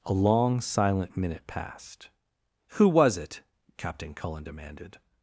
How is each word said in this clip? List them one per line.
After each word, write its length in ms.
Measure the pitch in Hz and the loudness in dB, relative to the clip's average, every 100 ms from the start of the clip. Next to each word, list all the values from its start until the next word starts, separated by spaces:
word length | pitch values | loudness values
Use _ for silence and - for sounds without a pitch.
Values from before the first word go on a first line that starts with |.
A 100 | - | 0
long, 480 | 95 101 113 123 123 | 2 4 4 2 0
silent 540 | - - 101 98 90 | -2 0 2 2 -2
minute 300 | - 90 80 | -4 -4 -6
passed. 640 | - - - - - - - _ _ _ _ _ _ | -10 -10 -10 -14 -20 -20 -20 _ _ _ _ _ _
"Who 200 | - 208 | 4 6
was 300 | 160 139 92 | 8 4 2
it?" 220 | 76 - _ _ _ - | -10 -14 _ _ _ -10
Captain 380 | 87 - 76 | -10 -8 -12
Cullen 300 | 76 90 78 | -8 -8 -8
demanded. 560 | 76 76 73 76 87 - _ _ | -12 -14 -14 -16 -18 -20 _ _